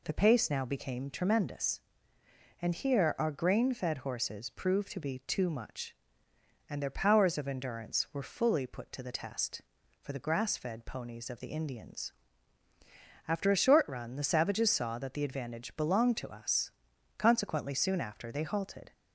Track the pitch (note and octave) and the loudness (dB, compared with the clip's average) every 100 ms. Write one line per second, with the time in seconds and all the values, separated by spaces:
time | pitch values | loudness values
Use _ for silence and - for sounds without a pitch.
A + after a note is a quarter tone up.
0 | - - G#3+ A#3+ - C3+ B2+ C#3 - B2 | -4 4 6 6 4 0 0 -4 -4 -4
1 | C#3 - F3+ A3+ D#3+ - - - _ _ | -6 0 2 2 0 -2 -4 -6 _ _
2 | _ _ _ _ - _ F3 F3 C4+ B3 | _ _ _ _ -20 _ -2 0 2 4
3 | D#3+ - D#3 C#3+ E3+ G#3 B3+ B3 F3 D3+ | 4 2 -2 2 2 4 2 2 0 0
4 | C3+ A#2+ - G#2 - - F#3 F#3+ G3 F#3 | -2 -2 -4 -6 -10 -4 0 2 0 -6
5 | C#3 C3 - - F3+ C#3+ A2 - - _ | -4 -6 -4 0 0 0 -8 -10 -12 _
6 | _ _ _ _ _ _ _ D3 C#3 - | _ _ _ _ _ _ _ -4 -4 2
7 | G3+ A3 F#3+ D#3+ C3+ C3 C3 A2+ A2+ - | 6 6 6 2 -2 -4 -4 -6 -4 -4
8 | - C#3+ - - A#3 E3 B2+ - - - | -4 -6 -8 0 2 2 -2 -8 -10 -10
9 | B2 - A2 - - - _ _ _ _ | -8 -8 -6 -4 -6 -6 _ _ _ _
10 | - C3 - E3 G3+ - B2 A2+ - C3 | -8 -6 -2 0 0 -2 -6 -8 -6 -6
11 | A#2+ A#2 A#2 A#2+ B2+ D#3 D#3 A#2+ E2 - | -6 -8 -8 -8 -4 -4 -2 -6 -10 -10
12 | - _ _ _ _ _ _ _ - - | -10 _ _ _ _ _ _ _ -20 -20
13 | - - - E3 G3 G3 - D4+ - B2+ | -20 -16 -6 0 2 4 6 6 6 -6
14 | A#2 C3 C#3+ D#3+ E3+ G3 A3+ - A#2 A#2 | -6 -4 2 2 2 2 0 0 -2 -2
15 | C3+ D3 C#3+ C3+ A#2+ A#2 A#2+ - D#3 G3 | -4 -2 -2 -2 -6 -8 -10 -4 0 4
16 | B3 A#3 - G#2 - - - _ _ _ | 2 0 -4 -8 -4 -2 -4 _ _ _
17 | _ - A3 A#3+ - D3+ C3+ C#3 - F#3 | _ 2 4 4 0 -4 -2 -2 0 0
18 | G#2+ - A2+ C3+ D#3 G#3 G3 - - _ | -2 -6 -6 -4 -2 -2 -4 -10 -16 _
19 | _ | _